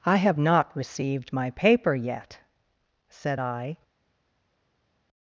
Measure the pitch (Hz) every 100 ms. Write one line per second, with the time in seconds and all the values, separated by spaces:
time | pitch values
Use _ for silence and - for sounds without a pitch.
0 | - 190 196 151 151 170 - 139 127 -
1 | 139 135 123 135 127 - 202 240 170 135
2 | 120 120 - - _ _ _ _ _ _
3 | _ - 147 135 123 120 127 165 _ _
4 | _ _ _ _ _ _ _ _ _ _
5 | _ _